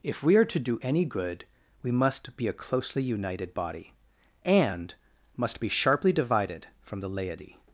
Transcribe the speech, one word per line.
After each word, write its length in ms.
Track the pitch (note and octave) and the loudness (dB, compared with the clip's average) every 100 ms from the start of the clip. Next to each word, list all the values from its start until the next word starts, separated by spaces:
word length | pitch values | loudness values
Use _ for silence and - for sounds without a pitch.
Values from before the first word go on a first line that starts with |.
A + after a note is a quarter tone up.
"If 200 | C#3+ - | -6 0
we 120 | D3 | 4
are 100 | G#3 | 6
to 140 | A3+ E3+ | 4 0
do 220 | B2 A#2 | -2 -2
any 240 | B2+ D#3 D#3+ | 0 0 0
good 400 | G2+ F2+ F2 - _ _ _ | -2 -4 -6 -14 _ _ _
we 100 | B2+ | -2
must 440 | B2 C3 - - - | 2 2 2 -12 -4
be 120 | A2+ | -4
a 60 | |
closely 480 | - - B2+ - C#3 | -4 -2 -2 -2 -4
united 500 | C3 G#2+ F#2+ F#2 F2+ | -2 -2 -4 -4 -6
body, 400 | - E2+ E2 - _ _ _ _ _ | -4 -6 -8 -14 _ _ _ _ _
and 500 | - G3 B2 F2 E2+ - _ _ _ - | 2 4 4 -2 -10 -14 _ _ _ -4
must 240 | A#2+ - | -4 -2
be 100 | A2 | -2
sharply 420 | - C#3 C#3+ F#3+ | 2 2 4 4
divided 560 | D#3 A#2+ A2+ F#2+ E2 - _ | 2 2 2 2 -6 -14 _
from 180 | - G2 | -10 -8
the 100 | F#2+ | -6
laity. 500 | F#2+ F#2 D#2 D#2 - _ | -4 -6 -8 -12 -20 _